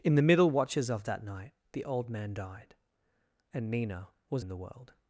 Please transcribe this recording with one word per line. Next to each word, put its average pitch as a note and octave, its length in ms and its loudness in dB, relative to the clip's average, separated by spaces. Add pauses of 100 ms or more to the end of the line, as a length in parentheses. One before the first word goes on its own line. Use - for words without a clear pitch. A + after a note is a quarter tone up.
In D#3 120 6
the C#3+ 80 8
middle E3+ 260 8
watches C3 400 0
of A2 140 -2
that G2 200 -6
night G2+ 280 -10 (220)
the C3 120 -8
old B2 240 -4
man G#2+ 240 -6
died, F#2+ 400 -12 (800)
and A2+ 160 -4
Nina G#2+ 380 -4 (240)
was B2+ 140 -4
in G2 100 -8
the F#2 80 -8
world. F#2 380 -14 (140)